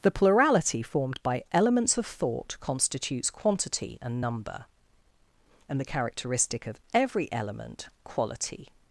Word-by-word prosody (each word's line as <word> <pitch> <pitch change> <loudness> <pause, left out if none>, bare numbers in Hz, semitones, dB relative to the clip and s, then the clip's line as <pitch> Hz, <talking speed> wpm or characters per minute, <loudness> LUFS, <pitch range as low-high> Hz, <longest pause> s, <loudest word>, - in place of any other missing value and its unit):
The 195 - +6
plurality 195 - +5
formed 130 +1 -3
by 125 -1 -2
elements 245 +2 +5
of 235 -2 -2
thought 115 - -4
constitutes 130 -1 0
quantity 205 -3 -1
and 125 0 -5
number; 115 -3 -6 1.0
and 140 - -3
the 135 0 -6
characteristic 125 -2 -1
of 110 - -9 0.2
every 240 -1 +2
element, 105 - -7
quality. - - -5
130 Hz, 120 wpm, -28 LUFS, -, 1.0 s, The